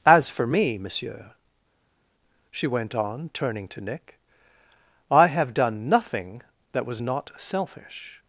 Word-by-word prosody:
"As 160 Hz, -2 st, +9 dB
for 120 Hz, -, -2 dB
me, 165 Hz, -, +2 dB
Monsieur," 95 Hz, -3 st, -7 dB, 1.2 s
she -, -, -3 dB
went 120 Hz, -1 st, -3 dB
on, 115 Hz, +9 st, -4 dB
turning 110 Hz, -9 st, -4 dB
to -, -, -12 dB
Nick, -, -, -10 dB, 0.9 s
"I 170 Hz, -, +10 dB
have 160 Hz, -7 st, 0 dB
done 115 Hz, 0 st, 0 dB
nothing 120 Hz, -, +1 dB, 0.3 s
that 125 Hz, -, -2 dB
was 120 Hz, -1 st, -7 dB
not 130 Hz, +4 st, -4 dB
selfish. 190 Hz, -1 st, -7 dB
125 Hz, 130 wpm, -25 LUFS, 110-160 Hz, 1.2 s, I